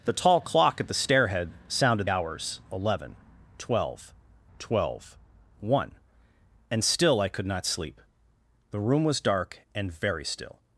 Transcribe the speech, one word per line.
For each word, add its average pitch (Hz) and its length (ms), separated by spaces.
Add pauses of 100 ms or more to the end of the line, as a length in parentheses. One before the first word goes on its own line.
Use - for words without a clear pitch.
The 113 100
tall 180 280
clock - 380
at - 80
the 117 60
stairhead 95 580 (160)
sounded 113 440
hours 82 500 (100)
eleven, 95 460 (400)
twelve 85 560 (440)
twelve, 80 600 (440)
one, 107 360 (760)
and 110 140
still 147 360
I 98 100
could 95 180
not 95 180
sleep. - 340 (720)
The 104 100
room 135 240
was 151 160
dark 98 420 (120)
and 98 180
very 82 320
still. - 360 (180)